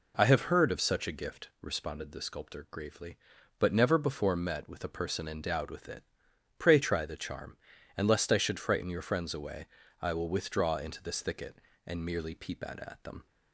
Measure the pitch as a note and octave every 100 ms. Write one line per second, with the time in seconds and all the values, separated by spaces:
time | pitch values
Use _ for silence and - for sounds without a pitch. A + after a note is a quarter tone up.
0 | _ - G#2+ C3 - F3 D3 - - F2+
1 | - D2+ D2 - - _ D#2+ - - D2
2 | D2 D2+ - - D2 D2+ C#2+ E2 D2 -
3 | E2+ - _ - _ _ G#2 G#2 B2+ D#3+
4 | C#3+ - G2 F2 F2 D#2 C#2+ D2+ - -
5 | F2 - D#2+ D#2 F2+ F2 D2 - - -
6 | _ _ _ _ _ _ F3 D3+ - F2
7 | D#2 D2 - C#2 D2+ - _ - _ -
8 | G2+ G#2+ - G#2 - G2 - G2+ F2+ F2
9 | - F#2 E2 D#2 C#2+ C#2 - _ - _
10 | F2 E2 E2 F#2+ - G2+ E2+ D#2 D2+ D2+
11 | - - - - - - _ _ - E2+
12 | E2 E2+ D#2+ - - - - - - -
13 | - - - _ _